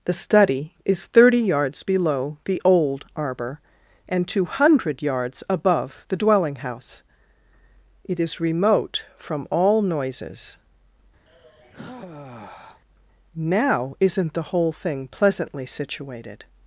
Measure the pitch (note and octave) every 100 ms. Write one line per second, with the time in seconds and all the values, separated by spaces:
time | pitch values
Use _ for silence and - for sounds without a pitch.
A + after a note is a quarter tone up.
0 | - F3+ - G#3 G3+ C3+ D#3 _ - F#3
1 | - A#3 B3 A#3+ A3 C#3+ C#3 C#3 - F#3+
2 | E3+ C#3 C#3 D3+ - F#3 F#3 F3+ D3 C3+
3 | - - D3 C3 A#2+ D3 _ _ _ _
4 | - F3+ F3+ G3+ F3+ - D4 D4 D#3+ C#3
5 | C#3+ C3 B2 - - F#3 F#3+ D#3 B2+ -
6 | _ F3+ G#3 G#3 D#3+ C3+ C3+ A#2+ - -
7 | _ _ _ _ _ _ _ _ _ _
8 | - E3+ E3 - E3 E3 G3+ F3+ - -
9 | - _ - D3+ B2+ E3 F#3+ A3 G3 D#3+
10 | C3+ B2+ E2 - - - _ _ _ _
11 | _ _ _ _ - _ - - - B3+
12 | F#3 D3+ C3+ A#2+ - - - - _ _
13 | _ _ _ E3 D#3+ F#3+ C4+ C#3 C3 -
14 | F#3+ F#3+ E3 E3+ D#3 F3+ E3 - F3+ C#3
15 | C3+ - G3+ F#3+ D#3 C#3+ B2+ - C#3+ -
16 | C#3 A#2+ A2+ G#2 - _